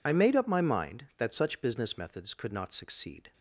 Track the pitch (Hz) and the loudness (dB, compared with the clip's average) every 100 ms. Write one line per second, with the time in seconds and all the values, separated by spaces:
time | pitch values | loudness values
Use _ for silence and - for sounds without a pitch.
0 | 147 165 220 269 247 180 170 104 73 - | 2 4 6 4 2 2 2 2 -2 -10
1 | - _ 117 - 151 - 120 117 113 - | -18 _ -2 2 0 0 -2 0 -2 -4
2 | 85 92 90 - 113 101 92 - - - | -8 -10 -12 -8 -6 -6 -4 -6 -6 -6
3 | - - - _ | -8 -10 -20 _